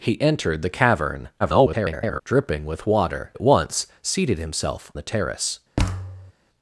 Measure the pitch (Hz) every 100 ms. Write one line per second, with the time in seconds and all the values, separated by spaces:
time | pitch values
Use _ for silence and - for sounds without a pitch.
0 | - - 151 151 - 80 92 - 123 98
1 | 73 69 - _ 101 101 131 - 143 -
2 | 110 - - - - 76 76 80 - 107
3 | 85 71 - - 113 117 78 - - _
4 | - - 170 82 80 - 78 65 - 76
5 | - 107 76 - - - _ - - -
6 | - - - _ _ _